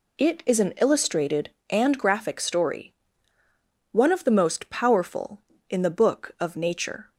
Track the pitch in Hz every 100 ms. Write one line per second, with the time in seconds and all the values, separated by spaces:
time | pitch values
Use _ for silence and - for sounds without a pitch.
0 | _ - 302 330 - 226 190 - 254 294
1 | - 165 143 147 147 _ _ 208 262 262
2 | 196 208 - - - 175 160 - - _
3 | _ _ _ _ _ _ _ _ _ 196
4 | 294 370 - 208 165 - - - 240 214
5 | 175 - - 202 _ _ _ 185 180 170
6 | 220 - - - 170 160 170 170 - -
7 | -